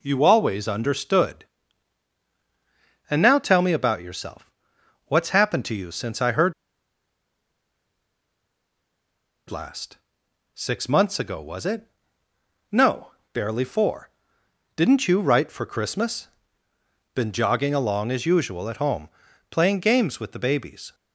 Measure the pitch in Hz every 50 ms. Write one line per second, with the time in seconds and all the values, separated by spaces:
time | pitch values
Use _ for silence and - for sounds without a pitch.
0 | _ 139 139 127 143 170 214 226 185 120 98 104 101 113 101 107 113 139 139 -
1 | - _ 196 190 131 80 76 - - _ _ _ _ _ _ _ _ _ _ _
2 | _ _ _ _ _ _ _ _ _ _ _ _ _ _ _ _ _ _ _ _
3 | _ _ 151 147 180 233 277 285 - - 190 180 180 180 170 143 - 120 107 85
4 | 87 90 87 - - 90 - - _ _ _ _ _ _ _ _ _ _ _ _
5 | _ _ 143 165 - - - 196 208 208 - 139 110 - 113 101 92 85 - -
6 | - 117 110 - 123 123 113 123 170 185 160 _ _ _ _ _ _ _ _ _
7 | _ _ _ _ _ _ _ _ _ _ _ _ _ _ _ _ _ _ _ _
8 | _ _ _ _ _ _ _ _ _ _ _ _ _ _ _ _ _ _ _ _
9 | _ _ _ _ _ _ _ _ _ - 101 78 78 69 - - - _ - _
10 | _ _ _ _ _ _ _ _ _ _ _ - - - 123 - - - 131 165
11 | 208 185 - - 117 92 95 78 76 76 85 95 - 180 226 226 - _ _ _
12 | _ _ _ _ _ _ _ _ _ _ _ _ _ _ - 226 269 220 71 62
13 | - - _ _ _ _ _ 120 104 107 110 117 131 - - 220 214 151 69 -
14 | - _ _ _ _ _ _ _ _ _ _ _ _ _ _ - 160 208 277 262
15 | - - 180 202 196 143 120 127 156 - - - 113 - - 113 107 - - 190
16 | 226 226 - - - _ _ _ _ _ _ _ _ _ _ _ _ _ _ _
17 | _ _ _ 131 117 107 92 113 113 104 117 117 139 143 143 143 131 107 101 101
18 | 104 117 127 123 - 160 180 175 143 - 95 87 95 110 117 - 147 147 113 80
19 | 78 - _ _ _ _ _ _ _ _ - 165 165 190 202 190 - 208 240 262
20 | 226 139 - - 110 - - 98 110 131 147 139 - 69 - - - - _ _
21 | _ _